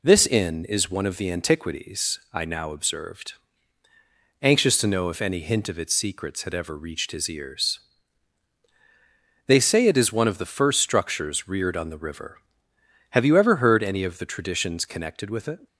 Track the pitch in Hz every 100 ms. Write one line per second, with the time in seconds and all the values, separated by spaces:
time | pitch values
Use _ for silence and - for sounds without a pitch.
0 | 143 196 - 117 87 82 - 104 - 95
1 | 98 90 95 87 - 160 - 69 - -
2 | - - _ - 82 82 80 76 - 78
3 | 80 - - - _ _ _ _ _ _
4 | _ _ _ _ 139 143 131 - 107 95
5 | 90 82 101 90 80 113 98 85 80 -
6 | 104 - 76 - - 87 82 76 82 78
7 | - 82 - 76 69 - - - _ _
8 | _ _ _ _ _ _ _ _ _ _
9 | _ _ _ _ - 135 - 214 240 139
10 | 113 110 113 92 87 - 143 135 - 110
11 | - - 76 73 - 95 92 87 80 78
12 | 78 71 - - _ _ _ _ _ _
13 | _ 123 131 170 214 170 120 110 101 98
14 | 92 - 90 - 90 87 92 85 - -
15 | 80 - 101 110 151 160 _